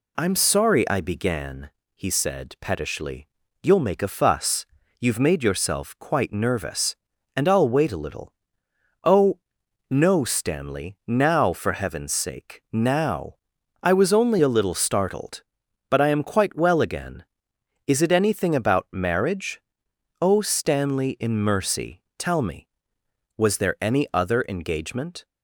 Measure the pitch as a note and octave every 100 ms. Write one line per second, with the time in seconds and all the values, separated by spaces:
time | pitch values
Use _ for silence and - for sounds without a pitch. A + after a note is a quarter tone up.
0 | _ - E3+ F#3+ - G3+ A3+ D#3+ - G2
1 | E2+ E2 F#2+ D#2+ C#2 C2+ C#2+ _ _ _
2 | G2 - - C2+ C2+ - - F2 D2+ -
3 | D2 B1+ - _ _ _ C3 G3 A#2 D#2+
4 | G2 - C3+ D2+ - - - _ _ _
5 | B2 A2+ C#3+ F3+ A2+ F#2 - C#2+ C#2+ -
6 | - D3+ A2+ G2+ A#2 B2 C#2+ - - -
7 | _ _ _ - D3+ G3 C3+ C3 D#3 F2
8 | D2 - - _ _ _ _ _ _ _
9 | - G3 G3 - _ _ _ _ _ C3+
10 | E3+ F#3 A#2+ - - D2 C#2+ C#2 E2 -
11 | - A#2+ C#3+ E3 A2 E2+ G2 F2 G2 D#2+
12 | D2 - - B1+ - - _ A2 A#2+ C#3+
13 | D3+ D#2 - - _ _ _ _ E3+ F#3+
14 | F#3 G#3 A#3+ G#3+ C#3+ A2+ G2 - - G#2+
15 | F#2 C#2 - - _ _ _ _ _ C3+
16 | D3 D3 D3 A3 G#3 - F3 E3 G2+ D2+
17 | C2 C2 - _ _ _ _ _ - C#3
18 | D#3+ F3+ G#3 G#3 F3+ D3 G#2+ F#2 - F#2
19 | F#2 E2+ C3 G3 - - _ _ _ _
20 | _ _ F3+ G#3 G3+ - - C#3+ C#3+ C3+
21 | C3+ - A2+ A2 G#2 G2 - - A#1 -
22 | _ _ - E3+ G#2 C2+ _ _ _ _
23 | _ _ _ - G#2+ - F#2+ - G#2 C3+
24 | - F2+ F2+ A#2 - F#2 D#2+ D#2 D#2 A#2+
25 | E3 - _ _